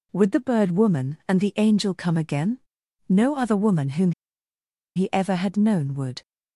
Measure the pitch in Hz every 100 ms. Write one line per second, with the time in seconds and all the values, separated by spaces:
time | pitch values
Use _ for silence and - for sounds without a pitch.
0 | _ 180 208 311 - 226 196 175 220 156
1 | 131 151 - 190 202 - 214 208 202 180
2 | 175 160 156 143 175 254 _ _ _ _
3 | - 190 254 285 233 208 214 170 139 143
4 | 185 165 _ _ _ _ _ _ _ 175
5 | 190 196 185 180 190 208 214 196 139 139
6 | 131 123 _ _ _